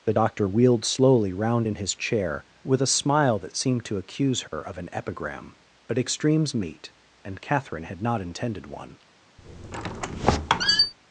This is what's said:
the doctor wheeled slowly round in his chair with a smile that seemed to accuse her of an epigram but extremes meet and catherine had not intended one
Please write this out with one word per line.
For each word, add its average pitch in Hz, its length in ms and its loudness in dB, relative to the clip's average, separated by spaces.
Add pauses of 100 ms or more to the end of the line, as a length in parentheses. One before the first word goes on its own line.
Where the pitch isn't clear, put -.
the 107 120 2
doctor 110 340 2
wheeled 117 380 6
slowly 123 480 4
round 113 340 0
in 104 120 -2
his 101 180 -4
chair 87 500 -2 (200)
with 131 180 2
a 127 140 2
smile 143 420 2
that - 180 -10
seemed 127 280 0
to 104 120 -4
accuse 127 460 -2
her 76 180 -8
of 98 160 -10
an 87 140 -10
epigram - 640 -8 (320)
but 117 120 -2
extremes 151 540 0
meet 90 380 -6 (340)
and 98 160 -10
catherine - 440 -2
had 90 180 -10
not 117 180 0
intended 90 460 -6
one 65 300 -14 (2250)